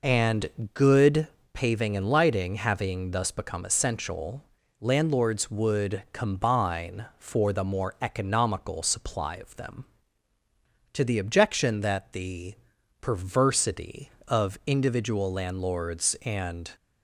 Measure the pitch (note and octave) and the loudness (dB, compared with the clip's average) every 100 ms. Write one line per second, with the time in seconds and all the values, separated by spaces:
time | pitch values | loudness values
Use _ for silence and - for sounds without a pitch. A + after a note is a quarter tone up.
0 | C#3+ B2 A2+ A2 - - A2 - C#3 C#3 | 4 4 4 0 -2 -8 -10 4 6 8
1 | C#3+ D3+ D#3 _ _ - B2 A2 A2 G2+ | 8 6 -2 _ _ -4 -2 0 0 0
2 | G2 D3 E3+ A2 F2+ G2+ A#2 G2+ F#2+ F#2 | 2 4 4 2 -4 -2 -2 0 -2 -4
3 | F#2 F2+ F#2 - - F2+ F#2 - C3 A2+ | -4 -2 -2 -4 -8 -8 0 0 2 -2
4 | - E2 D#2+ C3+ - _ _ _ A2 C3+ | -6 -6 -6 -10 -14 _ _ _ 0 2
5 | D#3+ C3 A#2 G#2+ - G#2 A2 G#2 G2+ G2 | 4 2 2 0 -4 0 0 2 -2 -4
6 | - - G#2 F#2+ A2 B2 F#2+ E2+ E2+ G2 | -8 -6 -4 0 2 2 0 -4 -8 -12
7 | A2 _ - A#2 G#2 G2 F#2+ F#2+ F#2 - | -14 _ -4 0 0 0 -2 -2 -2 -4
8 | B2 - G2 A2 A#2 F#2+ - E2 - - | -6 -4 -2 0 0 -2 -6 -4 -2 -2
9 | - - D2+ F2 - - - - C3 _ | -4 -6 -6 -8 -14 -14 -14 -14 -18 _
10 | _ _ _ _ _ _ _ _ _ - | _ _ _ _ _ _ _ _ _ -2
11 | B2 A2+ G2+ F#3+ G#3+ - C3 G#2+ G#2 G2 | 0 0 2 4 4 4 0 0 0 -2
12 | - F#2 F#2 F2+ F2+ - _ _ _ _ | -4 -8 -8 -8 -12 -16 _ _ _ _
13 | - G2+ F#2+ B2+ C3+ - - - E2 - | -4 -4 0 4 4 4 0 -4 -10 -14
14 | C#3+ _ - A#2+ G2 F#2+ - C#3 C3 A#2+ | -18 _ -2 0 0 -4 -2 2 2 0
15 | A2 G#2+ F#2+ F#2+ F2+ F#2 F#2 F2+ E2+ E2+ | 0 -2 -2 -2 -4 -4 -2 -2 -4 0
16 | - - A2+ G#2 F2+ E2+ E2+ - _ _ | -2 0 -4 -4 -4 -6 -12 -16 _ _